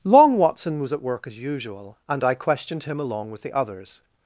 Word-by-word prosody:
Long 275 +6 +9
Watson 165 -4 +2
was 135 -1 -5
at 150 - -4
work 125 -1 -5
as 115 -4 -14
usual 115 -7 -8
and 140 -3 -2
I 125 0 +4
questioned 155 +3 -2
him 150 0 -6
along 110 -7 -5
with 110 -1 -14
the - - -9
others. 100 -9 -5
135 Hz, 210 wpm, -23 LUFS, 110-150 Hz, -, Long